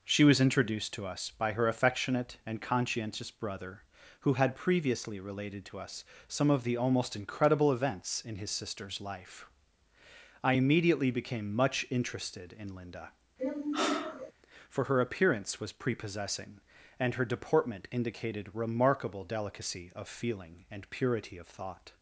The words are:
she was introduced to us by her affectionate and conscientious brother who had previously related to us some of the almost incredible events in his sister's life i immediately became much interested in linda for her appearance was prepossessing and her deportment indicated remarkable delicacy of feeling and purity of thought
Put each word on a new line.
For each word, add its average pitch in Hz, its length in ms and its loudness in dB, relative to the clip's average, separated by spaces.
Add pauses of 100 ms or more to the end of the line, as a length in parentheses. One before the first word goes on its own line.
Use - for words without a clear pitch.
she - 200 4
was 139 180 10
introduced 113 520 2
to 104 120 -6
us 90 320 -8
by 110 160 0
her 113 140 2
affectionate 123 800 0
and 110 160 -6
conscientious 120 720 -2
brother 95 520 -8 (380)
who 143 120 4
had 127 220 4
previously 131 640 0
related 101 460 -6
to - 120 -12
us - 260 -10 (220)
some 147 240 2
of 135 140 4
the 120 120 2
almost 127 380 2
incredible 147 580 4
events 120 520 -2
in 113 120 -8
his 101 160 -8
sister's 101 500 -8
life 98 460 -10 (960)
i 135 100 4
immediately 139 600 4
became 117 440 -4
much 131 360 2
interested 101 600 -4
in 104 220 -12
linda 87 360 -14 (1600)
for 131 160 -2
her 131 160 4
appearance 123 580 0
was 107 140 -8
prepossessing 101 880 -6 (400)
and 123 140 0
her 127 100 0
deportment 120 680 0
indicated 113 640 -4
remarkable 113 680 2
delicacy 95 720 -6
of 101 120 -10
feeling 95 640 -6
and 104 180 -12
purity 117 480 -2
of 85 120 -16
thought 95 420 -10 (100)